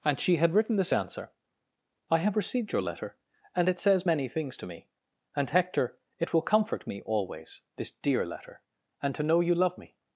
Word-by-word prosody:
And 150 -2 +2
she 175 -2 +4
had 165 +1 +3
written 215 +1 +3
this 190 -3 +4
answer: - - -1 0.8
"I 165 0 +4
have 210 +4 +1
received 220 +2 -1
your - - +1
letter, - - -6 0.4
and 175 0 +2
it 180 -1 +3
says 190 -1 +3
many 150 -7 +1
things 145 -2 -4
to - - -7
me 85 -2 -11 0.5
and, 140 -3 0
Hector, 180 -7 +1 0.2
it 170 0 -2
will 165 - +5
comfort 215 +1 +1
me 100 - -6
always, 105 -4 -3 0.2
this - - -2
dear - - 0
letter, - - -10 0.4
and 140 -1 0
to 150 - -2
know 165 +3 +4
you 175 0 +3
love 180 0 +1
me. - - -16
170 Hz, 200 wpm, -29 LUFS, 145-185 Hz, 0.8 s, will